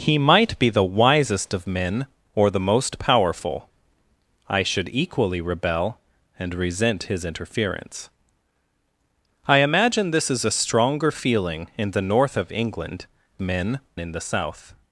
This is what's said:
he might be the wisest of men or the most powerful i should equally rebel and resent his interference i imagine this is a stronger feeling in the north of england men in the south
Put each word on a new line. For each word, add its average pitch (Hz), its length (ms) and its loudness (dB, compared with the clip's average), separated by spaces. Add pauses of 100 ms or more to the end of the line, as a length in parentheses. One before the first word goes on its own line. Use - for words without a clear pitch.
he 151 160 2
might 165 400 4
be 117 140 2
the 104 120 4
wisest 110 680 2
of 92 140 -6
men 92 400 -4 (260)
or 104 160 4
the 98 100 0
most 104 380 0
powerful 90 720 0 (800)
i 98 140 2
should 92 280 -2
equally 110 500 -2
rebel 85 580 -4 (400)
and 90 160 -6
resent 90 560 -2
his 87 140 -4
interference - 840 -6 (1400)
i 143 80 8
imagine 185 540 2
this 156 200 0
is 120 140 -2
a 107 80 0
stronger 143 580 0
feeling 90 560 -2 (100)
in 101 140 -2
the 101 100 0
north 110 360 2
of 90 160 -4
england 92 540 -6 (340)
men 95 400 -2 (180)
in 85 140 -8
the 82 80 -8
south - 540 -8 (180)